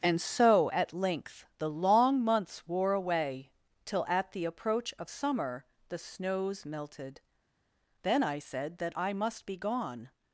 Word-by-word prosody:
And 175 -1 +4
so 230 +3 +6
at 180 - 0
length 180 -3 -3
the 155 - -2
long 215 - +5
months 225 -8 0
wore 185 +3 +1
away, 155 -9 -1 0.3
till 185 -5 -1
at 185 +1 0
the 180 -4 -4
approach 220 +8 -2
of - - -10
summer 230 - -3 0.2
the 175 - -6
snows 190 +2 -4
melted. 145 -2 -10 0.8
Then - - +3
I 145 0 -2
said 145 +3 -7
that 170 -1 -4
I 185 +3 -1
must 220 +3 -3
be 195 -1 -7
gone. 200 - -4
180 Hz, 150 wpm, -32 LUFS, 155-205 Hz, 0.8 s, so